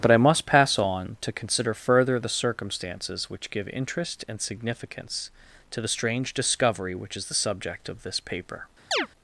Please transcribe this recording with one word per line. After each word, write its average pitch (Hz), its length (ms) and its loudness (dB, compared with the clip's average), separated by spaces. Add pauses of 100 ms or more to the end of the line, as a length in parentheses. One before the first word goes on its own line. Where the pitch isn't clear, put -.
But 117 100 8
I 113 60 10
must 139 300 6
pass 139 320 6
on 95 420 -2
to - 100 -6
consider 113 440 -2
further 127 440 4
the 113 100 -4
circumstances 95 1000 -4
which - 220 -10
give 101 180 -4
interest - 580 -6
and 110 140 -8
significance - 880 -8 (400)
to - 120 -6
the 113 60 -4
strange 120 460 -2
discovery 95 640 0
which 101 240 -10
is 95 80 -10
the - 80 -8
subject - 560 -4
of - 120 -12
this - 200 -8
paper. - 480 -10 (540)